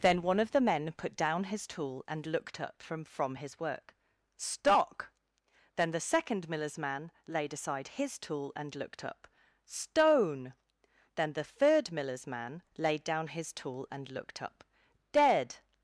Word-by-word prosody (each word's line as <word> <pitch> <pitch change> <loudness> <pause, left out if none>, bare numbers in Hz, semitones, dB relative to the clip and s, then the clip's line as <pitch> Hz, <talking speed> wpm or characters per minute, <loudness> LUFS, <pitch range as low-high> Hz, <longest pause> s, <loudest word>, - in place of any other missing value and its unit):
Then 180 -2 +6
one 185 +3 +4
of 220 +1 +2
the 285 - +6
men 160 - +3
put - - -7
down 165 +3 +1
his 210 +1 -5
tool 135 -5 -6
and 155 0 -6
looked 160 +1 -3
up - - -8
from 160 -1 -7
from 135 -2 -3
his 140 +1 -11
work, 160 - -5 0.4
"Stock!" - - +3 0.7
Then 170 -1 +3
the 170 0 -1
second 230 - +1
miller's 150 -2 -4
man 145 +2 -4 0.2
laid 155 -2 -2
aside 145 - -5
his 280 -1 -2
tool 145 -3 -6
and 150 -1 -7
looked 140 - -9
up, - - -10 0.4
"Stone!" 185 - +4 0.6
Then 155 -2 0
the 155 - -2
third 295 - +5
miller's 135 -5 -4
man 125 +5 -7 0.2
laid 155 -1 +1
down 160 0 -1
his 160 +2 -6
tool 135 -2 -8
and 140 -1 -9
looked 130 - -9
up, - - -10 0.5
"Dead!" 290 -1 +6
155 Hz, 165 wpm, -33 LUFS, 140-180 Hz, 0.7 s, Then